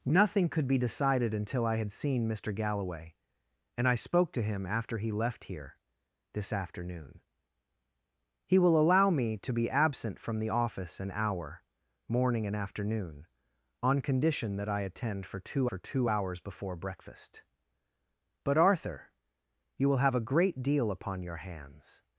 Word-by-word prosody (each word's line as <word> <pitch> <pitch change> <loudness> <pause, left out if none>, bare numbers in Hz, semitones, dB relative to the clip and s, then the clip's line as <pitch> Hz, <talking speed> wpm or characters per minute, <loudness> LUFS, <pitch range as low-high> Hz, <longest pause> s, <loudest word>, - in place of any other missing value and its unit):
Nothing 190 - +4
could 155 -5 -1
be 135 0 +3
decided 125 -1 +1
until 110 +3 -1
I 115 -1 +1
had 110 -2 -2
seen 125 0 0
Mister 110 -1 -3
Galloway, 95 -6 -4 0.6
and 120 - +2
I 125 - +6
spoke 175 +8 +2
to 120 - -1
him 105 -3 -3
after 115 +4 -2
he 110 +1 -3
left 115 +3 -2
here, - - -11 0.6
this 105 -2 -1
afternoon. 90 -6 -7 1.3
He 185 - +6
will 175 -4 +6
allow 190 +5 +6
me 120 -9 0
to 125 +5 -4
be 115 0 0
absent 140 -8 +1
from 110 -2 -4
the 110 0 -2
office 110 -7 -2
an 95 0 -5
hour, 100 -7 -3 0.4
morning 120 -2 +1
and 100 - -2
afternoon, 100 -6 -5 0.6
on 135 +2 +3
condition 130 -6 +1
that 100 +1 -4
I 100 0 0
attend 100 0 -5
for 100 - -8
two 125 +6 0
for 115 -6 -2
two 125 +4 -1
hours 95 -4 -1
before 95 -2 -8
breakfast." 95 0 -10 1.0
"But, 140 +2 +2
Arthur, 165 - +3 0.6
you 140 +1 +2
will 135 -1 +3
have 135 -2 +4
a 115 -3 0
great 160 +1 +2
deal 140 -4 +2
upon 95 -1 -5
your 85 -1 -8
hands." 75 -5 -13
110 Hz, 160 wpm, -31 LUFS, 100-135 Hz, 1.3 s, I